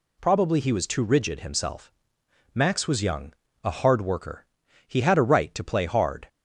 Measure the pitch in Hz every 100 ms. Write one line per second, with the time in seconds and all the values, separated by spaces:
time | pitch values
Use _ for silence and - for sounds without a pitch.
0 | _ _ 175 185 175 160 131 104 - -
1 | 104 143 95 73 73 71 - - - _
2 | _ _ _ _ _ 117 151 196 - 123
3 | 98 76 71 _ _ _ 101 - 131 123
4 | 95 87 76 - _ _ _ _ _ 127
5 | 135 180 117 139 76 - 98 107 87 117
6 | 80 - - _